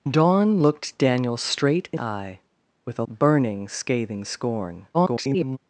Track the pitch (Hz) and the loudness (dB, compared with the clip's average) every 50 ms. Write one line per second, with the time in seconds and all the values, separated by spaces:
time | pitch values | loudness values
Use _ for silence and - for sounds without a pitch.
0 | _ 143 123 156 156 175 185 196 208 214 214 190 147 147 151 - - - - - | _ 0 2 4 4 6 6 4 4 4 4 4 4 4 2 2 -10 -14 -2 2
1 | 139 131 123 123 127 120 120 117 - - - - 147 143 151 180 - - - - | 2 2 2 2 0 -2 -4 -4 -4 -6 -2 0 2 2 2 0 -2 -6 -8 -6
2 | 120 113 107 101 98 95 95 - _ _ _ _ _ _ _ _ _ 123 117 - | -6 -6 -6 -6 -8 -10 -14 -16 _ _ _ _ _ _ _ _ _ -10 -6 -6
3 | 117 - 110 107 147 147 151 147 127 113 101 98 101 98 - - - - 127 120 | -6 -6 0 2 4 4 4 4 2 0 -2 -6 -10 -10 -10 -10 -4 -2 -2 -2
4 | 113 104 110 101 101 - - - - 120 117 110 95 87 85 87 98 _ - 165 | -2 -4 -6 -10 -8 -10 -10 -6 -4 -4 -4 -4 -6 -8 -10 -14 -18 _ 0 2
5 | 180 185 120 117 - 139 139 180 160 131 131 - _ | 2 2 0 -4 -2 -2 -2 -2 -2 -4 -6 -8 _